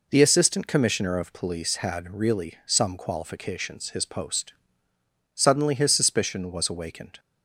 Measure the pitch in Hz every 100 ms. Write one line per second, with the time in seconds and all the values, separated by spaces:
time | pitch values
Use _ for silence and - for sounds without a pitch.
0 | _ 143 143 - - 101 - 156 113 -
1 | 95 90 85 - 92 85 82 - 98 87
2 | 87 101 110 104 82 - - - 98 92
3 | - 82 82 90 - 90 - 71 - 95
4 | - - 80 - - _ _ _ _ _
5 | _ _ _ - 143 139 147 131 143 -
6 | 113 - 101 98 90 87 - 87 82 -
7 | - - _ _